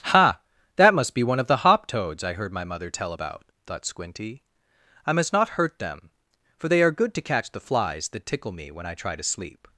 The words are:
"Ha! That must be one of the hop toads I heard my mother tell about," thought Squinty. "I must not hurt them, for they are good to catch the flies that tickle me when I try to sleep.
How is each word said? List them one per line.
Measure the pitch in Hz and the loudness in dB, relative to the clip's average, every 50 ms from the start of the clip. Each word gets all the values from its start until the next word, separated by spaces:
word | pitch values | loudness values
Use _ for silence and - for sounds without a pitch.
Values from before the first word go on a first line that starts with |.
| - | 0
"Ha! | - - 190 180 131 85 _ _ _ _ _ _ _ _ | 4 6 6 6 6 2 _ _ _ _ _ _ _ _
That | - 185 214 202 | 8 8 8 8
must | 156 123 - _ | 6 -2 0 _
be | 123 120 | 0 0
one | 120 127 131 | 0 0 -2
of | 127 | 2
the | - 143 | 0 0
hop | 123 - 180 202 220 - | 4 6 6 6 6 2
toads | - - 113 95 82 78 - - | -6 -4 -4 -4 -4 -6 -6 -6
I | 90 87 | -6 -6
heard | 92 107 95 | -6 -8 -6
my | 95 92 90 | -6 -8 -8
mother | 90 87 82 87 87 | -8 -8 -8 -8 -10
tell | - - 98 87 | -8 -8 -6 -8
about," | 85 80 78 76 - - _ _ _ _ _ | -6 -6 -8 -8 -8 -12 _ _ _ _ _
thought | - 92 78 - | -12 -12 -8 -8
Squinty. | - - - 87 87 85 - 107 110 120 139 _ _ _ _ _ _ _ _ _ _ _ _ _ | -10 -10 -10 -14 -14 -10 -10 -10 -10 -12 -14 _ _ _ _ _ _ _ _ _ _ _ _ _
"I | 151 | 0
must | 156 170 165 - | 0 0 0 2
not | - 202 220 - | 2 2 2 2
hurt | - - 170 156 _ _ | 0 -2 -2 -2 _ _
them, | 101 82 73 78 - - _ _ _ _ _ _ _ _ _ | -8 -8 -8 -10 -16 -20 _ _ _ _ _ _ _ _ _
for | _ - 160 | _ 0 2
they | 175 175 | 4 6
are | 170 170 | 4 4
good | 156 - 233 233 - | 4 2 -2 -2 -2
to | 165 | -8
catch | - - 143 117 - - | -4 -2 -2 -2 -2 -4
the | - 98 | -12 -14
flies | - - 131 120 104 85 73 78 - - | -6 -2 0 0 0 -2 -4 -8 -10 -10
that | - 107 _ | -10 -10 _
tickle | - - 139 - 110 | -6 -8 -6 -6 -10
me | 92 82 76 71 | -12 -10 -14 -14
when | 76 82 85 | -12 -10 -10
I | 85 85 | -10 -10
try | - - 98 82 | -8 -8 -8 -8
to | 78 | -6
sleep. | 80 - - - 92 - - _ - _ _ | -6 -6 -6 -6 -8 -12 -14 _ -20 _ _